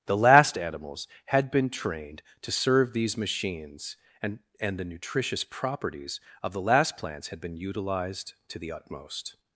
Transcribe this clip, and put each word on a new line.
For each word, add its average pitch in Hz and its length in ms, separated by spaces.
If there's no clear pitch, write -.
The 101 100
last 131 400
animals 76 500
had 135 260
been 131 180
trained 78 520
to - 100
serve 131 420
these 113 240
machines, 82 800
and 104 180
and 98 200
the 92 60
nutritious 90 580
properties 76 760
of 95 120
the 95 80
last 123 360
plants 76 300
had 82 120
been 85 180
utilized 95 760
to 85 100
the 82 120
utmost. - 640